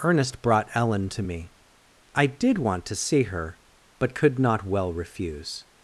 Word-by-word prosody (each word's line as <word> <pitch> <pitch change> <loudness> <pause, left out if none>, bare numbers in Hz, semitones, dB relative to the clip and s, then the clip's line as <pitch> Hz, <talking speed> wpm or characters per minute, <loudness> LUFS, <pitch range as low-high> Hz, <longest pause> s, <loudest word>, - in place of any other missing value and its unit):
Ernest 140 -8 +3
brought 110 -2 +3
Ellen 110 -5 +1
to 100 +2 -5
me. 85 -2 -7 0.6
I 145 0 +6
did 240 - +2
want 90 -2 -1
to 105 - -6
see 140 +3 +3
her, 85 -5 -7 0.4
but - - -1
could 145 -4 +3
not 110 -6 +2
well 95 -2 -1
refuse. 85 -2 -8
105 Hz, 165 wpm, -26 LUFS, 90-130 Hz, 0.6 s, I